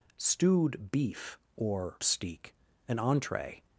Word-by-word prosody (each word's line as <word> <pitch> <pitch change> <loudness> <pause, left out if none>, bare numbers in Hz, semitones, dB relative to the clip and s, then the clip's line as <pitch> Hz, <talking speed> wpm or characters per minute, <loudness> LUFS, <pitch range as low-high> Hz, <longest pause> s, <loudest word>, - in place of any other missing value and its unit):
STEWED 170 - +3
BEEF 135 -7 -3 0.2
or 100 -6 -4
STEAK 85 -2 0 0.3
(an 120 - -1
Entree). 130 +4 -1
120 Hz, 95 wpm, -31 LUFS, 100-145 Hz, 0.3 s, STEWED